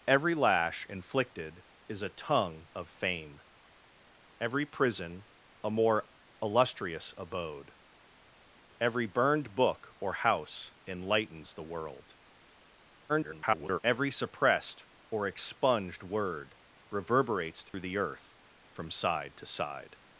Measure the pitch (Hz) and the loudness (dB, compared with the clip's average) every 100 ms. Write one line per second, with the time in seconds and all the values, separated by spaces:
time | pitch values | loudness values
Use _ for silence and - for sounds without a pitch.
0 | - 139 165 165 120 90 82 - - 98 | 6 4 4 4 6 6 2 -2 -10 -12
1 | - 135 127 - 80 85 - - - 104 | -2 0 0 -6 -10 -12 -20 -20 -10 -8
2 | 98 - - 139 92 80 82 95 87 - | -6 -8 0 2 2 -6 -12 -12 -12 -4
3 | 95 87 76 69 - - - - - - | -2 -2 -8 -16 -20 -20 -20 -20 -20 -20
4 | - - - - 117 135 147 - 131 101 | -20 -20 -20 -6 -2 -2 -4 2 2 2
5 | 85 87 104 - - - 107 110 113 107 | -8 -10 -16 -20 -20 -6 -2 4 6 4
6 | - - - - 110 110 127 - 95 80 | 0 -20 -20 -6 2 4 4 0 -6 -6
7 | - - 87 92 82 71 71 - - - | -8 -12 -8 -6 -6 -10 -16 -20 -20 -20
8 | - - - - - - - - 120 117 | -20 -20 -20 -20 -20 -20 -20 0 0 2
9 | 113 123 135 151 123 104 120 78 - - | 0 2 4 2 0 2 2 2 -12 -6
10 | 98 90 120 92 76 - - - - 90 | -6 0 2 2 -2 -12 -14 -16 -12 -8
11 | 92 107 110 80 76 - 80 85 78 65 | 0 0 0 -10 -14 -14 -10 -8 -8 -12
12 | - - - - - - - - - - | -18 -20 -20 -20 -20 -20 -20 -20 -20 -20
13 | - 151 151 80 80 110 - 90 113 120 | -2 -2 -2 -4 0 0 0 2 2 2
14 | 139 - 123 - 135 92 - - - - | 0 -2 -6 2 4 4 0 -14 -20 -20
15 | - 110 101 - - - 135 117 92 - | -6 -2 -2 -4 -8 2 4 4 0 -8
16 | 92 104 98 80 69 - - - - 101 | -6 -2 -2 -4 -10 -20 -20 -20 -6 -6
17 | 92 123 120 101 82 - - 98 90 98 | 2 2 4 -2 -2 -8 -12 -8 -4 -2
18 | 87 65 - - - - - - 82 - | -2 -4 -18 -20 -20 -20 -18 -12 -8 -2
19 | 92 80 73 - - - 73 69 64 - | 0 -2 -6 -12 -10 -6 -6 -6 -14 -20
20 | - | -20